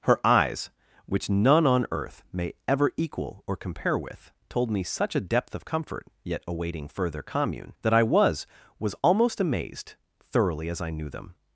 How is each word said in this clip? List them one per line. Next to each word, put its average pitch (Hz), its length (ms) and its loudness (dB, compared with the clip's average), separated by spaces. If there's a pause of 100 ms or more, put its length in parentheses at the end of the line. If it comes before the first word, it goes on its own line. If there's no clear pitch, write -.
Her - 220 4
eyes, 87 460 2 (340)
which - 240 -2
none 131 380 6
on 127 240 4
earth 71 320 -8 (100)
may 87 200 -2 (140)
ever 139 300 2
equal 98 480 -6
or 98 100 -2
compare 104 440 -4
with, - 320 -12 (180)
told 123 220 0
me 101 100 0
such - 340 -4
a 139 60 2
depth 113 320 -2
of - 120 -8
comfort, - 420 -6 (160)
yet 85 240 -4
awaiting 82 400 -4
further 76 340 -4
commune, 78 640 -6
that 110 100 2
I 113 80 6
was 120 460 2 (320)
was 107 240 -2
almost 208 360 4
amazed, 98 540 -2 (260)
thoroughly 85 500 0
as 87 120 -4
I 82 80 -2
knew 78 200 -4
them. 64 260 -12 (200)